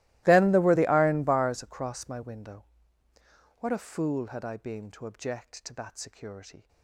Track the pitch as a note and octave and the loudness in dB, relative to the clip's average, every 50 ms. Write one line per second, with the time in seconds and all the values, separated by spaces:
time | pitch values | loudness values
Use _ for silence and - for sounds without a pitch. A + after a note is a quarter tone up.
0 | _ _ _ _ _ E3+ F3 F#3 G3 G3 F#3+ F#3+ F3 F3+ E3+ E3 D3+ - D3 D#3 | _ _ _ _ _ 6 8 8 8 6 4 6 6 6 4 4 4 4 4 4
1 | D#3 D#3 D3+ D3+ C#3+ C#3+ C#3 C3 C3 B2+ B2 - - - - - C3+ B2+ A#2+ - | 4 4 2 0 0 2 2 2 2 0 -2 -6 -12 -16 -12 -10 -10 -10 -10 -12
2 | - - B2+ A#2+ A#2 A#2+ A2+ G#2+ G#2+ G#2+ G2+ G2+ _ _ _ _ _ _ _ _ | -12 -12 -12 -12 -12 -12 -14 -14 -16 -16 -18 -20 _ _ _ _ _ _ _ _
3 | _ _ _ _ _ _ _ _ _ _ _ _ - A#3 A#3+ G#3+ - - - - | _ _ _ _ _ _ _ _ _ _ _ _ -6 -6 -6 -6 -8 -10 -6 -4
4 | D#3+ D3+ C#3+ C3+ B2 G#2+ B2 A#2+ - A2+ A2+ A2 _ B2 A2+ G#2+ G#2 G#2 - - | -2 -2 -2 -2 -4 -6 -10 -10 -8 -8 -10 -10 _ -10 -10 -10 -12 -14 -14 -14
5 | B2 A2+ G#2+ _ - B2+ B2 A#2 _ _ - - _ - A#2+ A2+ A2+ A2 _ - | -14 -14 -14 _ -8 -8 -8 -8 _ _ -20 -18 _ -16 -14 -14 -14 -14 _ -16
6 | - G#2+ _ _ - G#2+ G2+ G2 F#2+ - - G2+ _ _ _ _ | -16 -16 _ _ -16 -16 -16 -16 -18 -20 -20 -20 _ _ _ _